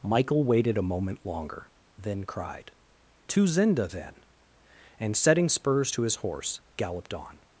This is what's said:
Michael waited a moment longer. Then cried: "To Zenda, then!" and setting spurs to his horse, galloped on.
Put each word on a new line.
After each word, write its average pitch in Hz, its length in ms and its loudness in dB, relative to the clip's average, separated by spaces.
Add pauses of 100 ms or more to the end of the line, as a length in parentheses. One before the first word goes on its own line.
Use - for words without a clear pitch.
Michael 131 400 2
waited 117 340 4
a 101 40 2
moment 92 460 -4
longer. 82 440 -8 (280)
Then 98 260 -6
cried: 71 480 -10 (560)
"To 202 180 4
Zenda, 170 420 2
then!" 78 280 -12 (840)
and 107 160 -2
setting 160 320 4
spurs 139 440 0
to - 120 -2
his 113 140 0
horse, - 440 -6 (160)
galloped 87 380 -6
on. 76 240 -12 (220)